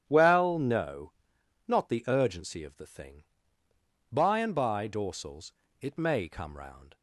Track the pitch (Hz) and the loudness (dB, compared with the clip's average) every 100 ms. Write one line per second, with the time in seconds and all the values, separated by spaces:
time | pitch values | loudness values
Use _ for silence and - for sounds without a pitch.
0 | _ 147 165 180 180 170 131 113 76 69 | _ 6 8 6 4 0 2 0 -2 -8
1 | 76 _ _ _ _ _ - 226 - 117 | -14 _ _ _ _ _ -2 0 0 -4
2 | 120 135 123 87 - 87 76 _ 78 - | 0 2 2 -2 -12 -12 -12 _ -18 -16
3 | 71 71 _ _ _ _ _ _ _ _ | -16 -18 _ _ _ _ _ _ _ _
4 | _ 120 180 220 226 151 123 104 110 107 | _ 0 2 2 -2 0 0 0 -4 -4
5 | 98 - 76 71 - _ _ _ 139 151 | -4 -6 -12 -14 -18 _ _ _ -10 -4
6 | 165 135 82 - 78 71 69 67 69 - | -2 0 -2 -8 -10 -10 -16 -18 -20 -20